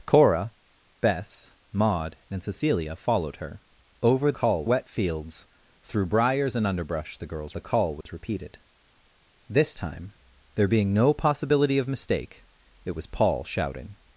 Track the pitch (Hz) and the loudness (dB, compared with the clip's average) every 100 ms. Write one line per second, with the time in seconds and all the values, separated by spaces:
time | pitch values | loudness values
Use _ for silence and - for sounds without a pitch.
0 | - 147 131 85 110 _ _ _ _ _ | 6 8 8 4 -2 _ _ _ _ _
1 | 113 87 101 - - _ _ 101 107 87 | 0 0 -4 -8 -10 _ _ 0 0 0
2 | 80 - _ 98 104 95 156 101 78 80 | -4 -10 _ -6 -4 -2 0 0 -2 -6
3 | - 113 78 - 78 90 _ _ _ _ | 0 0 -2 -8 -12 -12 _ _ _ _
4 | 117 131 147 139 120 90 82 127 - - | 2 4 0 0 0 0 0 0 -2 -2
5 | 92 80 78 - - _ _ _ - 107 | -2 -2 -6 -10 -10 _ _ _ -6 -2
6 | 92 107 123 135 139 117 104 92 78 80 | 0 2 2 0 -2 0 0 0 -2 -6
7 | 78 - 76 80 76 85 - 120 90 73 | -6 -12 -10 -8 -8 -10 -2 0 0 -4
8 | - 85 - 98 82 - _ _ _ _ | -12 -12 -6 -6 -8 -18 _ _ _ _
9 | _ _ _ _ - 110 151 - 82 85 | _ _ _ _ -2 0 2 -2 -8 -8
10 | 90 _ _ _ _ - 101 110 101 104 | -14 _ _ _ _ 0 2 4 4 4
11 | 127 147 156 143 139 143 143 135 127 135 | 4 4 0 0 0 2 4 2 0 -4
12 | - 85 - - - _ _ _ - 80 | 0 -2 -4 -18 -20 _ _ _ -8 -6
13 | - - 101 67 - - 76 65 87 104 | -6 0 2 2 -4 -4 -4 -6 -14 -18
14 | _ | _